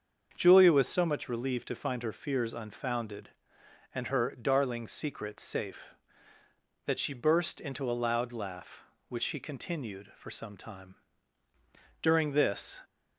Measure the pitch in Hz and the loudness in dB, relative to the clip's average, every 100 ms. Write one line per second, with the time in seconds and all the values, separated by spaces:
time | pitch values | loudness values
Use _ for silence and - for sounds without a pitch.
0 | _ _ _ - 175 190 185 143 127 - | _ _ _ 2 8 10 10 8 4 2
1 | 170 143 - 120 131 123 - 123 139 123 | 2 0 -2 -4 -2 -2 -4 -6 -4 -2
2 | 120 - - 135 113 120 110 - 131 123 | -4 -6 -2 0 0 -4 -10 -8 -4 -4
3 | 110 104 104 _ _ _ - - _ 131 | -4 -10 -12 _ _ _ -20 -20 _ -8
4 | 123 131 123 131 117 135 135 120 113 - | -2 0 0 -2 0 2 2 -4 -6 -6
5 | 151 - 104 - - 139 101 - - - | -6 -6 -10 -8 -6 -4 -4 -10 -20 -20
6 | _ _ - - _ _ _ _ - 135 | _ _ -20 -20 _ _ _ _ -4 -2
7 | - 127 151 165 170 - 156 131 131 120 | -4 0 2 2 0 -6 -8 -4 -2 0
8 | 120 117 120 120 98 90 - - - _ | 0 0 -2 -4 -6 -8 -14 -20 -20 _
9 | _ 120 - 135 - - - 165 117 98 | _ -6 -4 -6 -8 -8 -6 -4 -4 -8
10 | 101 - - - 107 101 - 95 92 95 | -12 -14 -10 -8 -8 -10 -12 -12 -14 -20
11 | _ _ _ _ _ _ _ - - _ | _ _ _ _ _ _ _ -20 -20 _
12 | 160 160 151 139 120 101 - - - _ | 2 2 2 2 2 0 -4 -6 -12 _
13 | _ | _